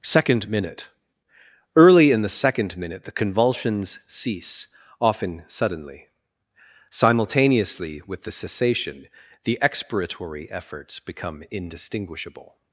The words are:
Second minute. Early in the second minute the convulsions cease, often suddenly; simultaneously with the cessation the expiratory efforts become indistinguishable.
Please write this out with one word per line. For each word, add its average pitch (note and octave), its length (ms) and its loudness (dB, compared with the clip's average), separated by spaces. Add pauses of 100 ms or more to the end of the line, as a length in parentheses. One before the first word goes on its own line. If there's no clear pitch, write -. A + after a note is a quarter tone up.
Second A#2+ 460 2
minute. G2 400 -6 (880)
Early E3 380 10
in A2 80 4
the G#2 80 -2
second G#2 480 0
minute F2+ 260 -8
the - 80 -14
convulsions G#2+ 960 0
cease, - 640 -6 (320)
often G2 440 -2
suddenly; D#2 640 -6 (840)
simultaneously A2+ 1200 0
with F#2+ 160 -10
the G#2+ 80 -10
cessation E2+ 800 -4 (340)
the - 180 -2
expiratory E2+ 920 -4
efforts - 500 -12
become D#2+ 500 -10
indistinguishable. E2+ 1040 -10 (180)